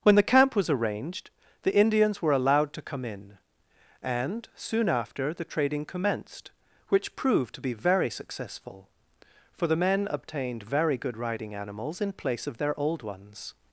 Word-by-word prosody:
When 210 -1 +9
the 205 - +8
camp 265 +4 +7
was 200 -4 +2
arranged, 130 - -2 0.3
the 190 - +1
Indians 215 0 +5
were 155 -3 +3
allowed 145 +2 +4
to - - -8
come 140 -4 -7
in; 100 -2 -10 0.6
and, 130 - -3
soon 225 -3 0
after, 135 +2 -1
the 170 -1 -7
trading 150 -1 -1
commenced, 185 +5 -4 0.4
which 390 0 +2
proved 195 - +1
to - - -13
be 130 -2 -2
very 180 - +2
successful, 95 -3 -10 0.7
for 170 - 0
the 160 - +3
men 190 +4 +2
obtained 125 -7 -5
very 145 +6 +1
good 125 -3 -5
riding 115 -2 -5
animals 105 - -7
in 200 -1 -1
place 130 -7 -4
of 130 -6 -6
their 145 0 -1
old 155 0 -1
ones. 105 0 -10
145 Hz, 165 wpm, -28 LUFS, 120-185 Hz, 0.7 s, When